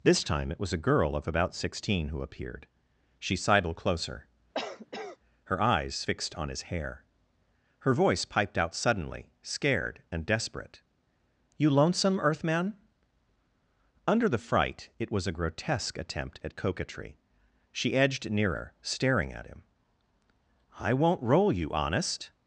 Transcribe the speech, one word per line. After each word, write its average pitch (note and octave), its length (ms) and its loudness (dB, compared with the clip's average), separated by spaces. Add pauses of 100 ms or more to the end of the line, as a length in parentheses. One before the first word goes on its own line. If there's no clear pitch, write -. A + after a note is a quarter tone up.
This F3 200 6
time C#2+ 280 0
it - 80 -6
was F#2+ 140 -2
a D#2+ 140 -2
girl F#2+ 280 4
of D2 120 -2
about E2 260 0
sixteen F#2 540 -2
who C#2+ 160 -4
appeared. B1 420 -10 (540)
She - 160 -2
sidled F#2 400 2
closer, - 520 -2 (1160)
her F#2 160 -2
eyes E2 440 0
fixed - 340 -4
on D2+ 140 -4
his C2 140 -8
hair. D2 420 -6 (720)
Her C3 140 2
voice D#3 320 2
piped G#2 320 0
out E2+ 160 0
suddenly, C#2+ 560 -2 (120)
scared G2 600 -2 (100)
and E2 140 -4
desperate. - 560 -4 (760)
"You D3 140 4
lonesome, F3 500 4
Earthman?" E3 540 0 (1300)
Under A3+ 220 2
the A#2+ 160 0
fright, D#2 540 0
it A2+ 120 -6
was F#2+ 160 0
a E2 120 -4
grotesque - 600 -2
attempt C#2 460 -8
at D2+ 120 -8
coquetry. E2 600 -6 (560)
She - 220 -2
edged C3+ 360 2
nearer, F#2+ 520 0
staring A2 500 0
at A#1 140 -12
him. - 160 -18 (1160)
"I G#2+ 140 0
won't D#3+ 300 2
roll D#3 300 4
you, E2+ 180 -2
honest!" D#2 600 -2 (160)